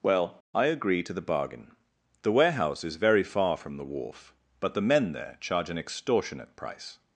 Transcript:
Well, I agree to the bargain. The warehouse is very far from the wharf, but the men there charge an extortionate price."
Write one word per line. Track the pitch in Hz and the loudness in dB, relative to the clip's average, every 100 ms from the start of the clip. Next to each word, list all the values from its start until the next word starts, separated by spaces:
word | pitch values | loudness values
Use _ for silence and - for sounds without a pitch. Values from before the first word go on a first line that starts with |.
Well, | 101 95 87 - _ | 4 2 0 -6 _
I | 113 | 0
agree | 139 156 101 90 | 0 0 0 0
to | 85 | 0
the | 90 | -8
bargain. | 82 78 67 60 - _ _ _ _ _ | -2 -2 -2 -8 -20 _ _ _ _ _
The | 107 | 2
warehouse | 117 165 139 78 71 | 6 4 4 -2 -2
is | 85 | -8
very | 80 107 107 | 2 4 4
far | 92 101 92 80 | 4 0 0 0
from | 76 71 | -6 -10
the | |
wharf, | 69 69 58 - - _ _ _ | -8 -6 -8 -12 -20 _ _ _
but | 95 | -4
the | 104 | 0
men | 104 147 101 | 2 2 2
there | 69 - - | -6 -12 -12
charge | - 90 85 | -4 -4 -2
an | 82 | -6
extortionate | - - - 113 - 69 - | -8 -8 0 0 0 -12 -16
price." | - - - - - _ | -14 -14 -12 -18 -20 _